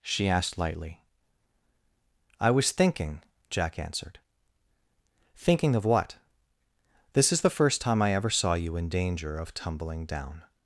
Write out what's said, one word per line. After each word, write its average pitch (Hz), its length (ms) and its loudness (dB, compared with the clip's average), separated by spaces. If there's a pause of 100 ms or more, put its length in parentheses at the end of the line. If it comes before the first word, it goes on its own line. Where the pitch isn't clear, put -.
she - 260 -2
asked 90 300 0
lightly. 80 440 -6 (1400)
"I 117 120 4
was 131 200 2
thinking," 82 500 0 (280)
Jack 82 280 -2
answered. - 420 -10 (1160)
"Thinking 160 400 2
of 104 100 0
what?" 110 320 2 (960)
"This 135 180 4
is 170 100 0
the - 80 4
first - 320 2
time 113 200 2
I 104 120 4
ever 101 160 0
saw 92 240 0
you 85 220 -2
in 85 140 -4
danger 87 480 -2
of 80 160 -10
tumbling 80 520 -8
down. 73 380 -10 (220)